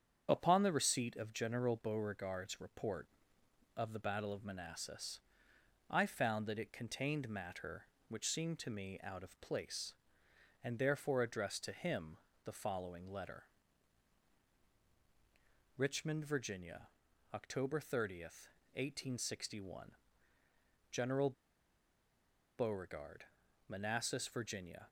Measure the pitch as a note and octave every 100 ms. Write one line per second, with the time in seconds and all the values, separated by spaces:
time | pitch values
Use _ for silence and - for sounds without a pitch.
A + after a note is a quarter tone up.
0 | _ _ - C#3+ E3 F#3 G3+ D3 - -
1 | A#2+ A#2 A2 - A2+ A#2+ B2 A2+ A2+ A2
2 | G#2 G2 F#2+ F#2 F#2 - F2+ - A2+ F2
3 | - _ _ _ _ _ _ - A2+ A2
4 | G#2 G2+ G#2 G2+ G#2 F#2+ E2 E2 - D2
5 | - - _ _ - - _ _ _ F3
6 | F#3+ - A#2+ G#2+ G#2+ G#2+ A2 - A#2 -
7 | C#3 D3+ A2+ G2+ F2+ - D#2 F2 - _
8 | _ A2 - - E3 D#3+ - G#2 F#2+ F#2+
9 | F#2+ F#2 F2+ - - C3 E2 - - -
10 | _ - - - - _ B2 A#2 C3 C#3+
11 | - C3 A#2 A#2 G2 - - G2 F3 A#2+
12 | D#2 D#2+ _ _ - - G#2+ F#2 F2+ F2
13 | F#2 G2 F2+ - - _ _ _ _ _
14 | _ _ _ _ _ _ _ _ _ _
15 | _ _ _ _ - - _ - C#3 -
16 | D#3 D#3 C#3+ D3 A#2+ F#2+ E2+ - - _
17 | _ _ _ A2 - - C3 D3+ - B2+
18 | G#2+ F2 E2 - - - _ - C3+ -
19 | C3+ B2 - A2 - G#2+ F#2+ - G1+ -
20 | _ _ _ _ _ _ _ _ _ -
21 | B2 C3+ C#3 C3 _ _ _ _ _ _
22 | _ _ _ _ _ - A2+ G2+ F2 D#2
23 | D2 - - _ _ _ - G2 G#2+ A#2
24 | - B2+ - B2+ A2 G2+ F2 - -